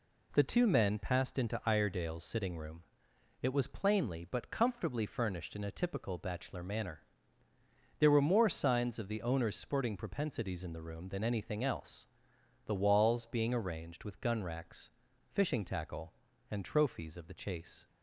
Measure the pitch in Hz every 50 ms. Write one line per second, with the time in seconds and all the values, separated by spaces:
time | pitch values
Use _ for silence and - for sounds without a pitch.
0 | _ _ _ _ _ _ - 151 143 - - 240 247 220 160 120 107 101 104 104
1 | - - 127 131 131 - - - 123 113 - 110 - 113 110 107 104 101 92 92
2 | 85 80 82 85 - - - 113 98 92 87 82 78 78 80 85 - _ _ _
3 | _ _ _ _ _ _ _ _ - 131 131 143 127 - - - - 196 214 202
4 | 147 101 85 82 87 - - 123 - - - - 233 254 240 - - 147 123 117
5 | 107 - - - 120 107 95 85 - - - 101 104 101 - - 180 175 - 135
6 | - 101 92 87 - 92 90 85 - - - 90 87 92 104 110 107 90 78 -
7 | _ _ _ _ _ _ _ _ _ _ _ _ _ _ _ _ _ _ _ _
8 | 151 151 147 147 139 151 185 220 233 208 - - - 139 123 120 123 123 113 -
9 | 101 95 107 107 - 120 131 135 123 110 95 - - _ 139 139 127 117 104 -
10 | - 98 - - 151 156 - - 107 95 92 87 92 87 82 82 80 82 80 82
11 | 87 92 98 98 107 117 123 113 - - 107 104 123 139 104 73 - - - -
12 | - _ _ _ _ _ _ _ _ _ _ _ _ - 107 95 98 101 101 104
13 | 107 113 120 120 - - - 117 110 117 123 120 104 92 82 80 82 87 82 -
14 | - 107 - - - 120 117 113 95 87 82 82 82 _ - - - - _ _
15 | _ _ _ _ _ _ _ - 196 - - 113 95 - 95 82 78 - 78 78
16 | 80 80 _ _ _ _ _ _ _ _ 107 98 95 - - 151 151 139 - -
17 | 80 78 80 90 80 85 90 - - 104 92 82 80 - - - - _ _ _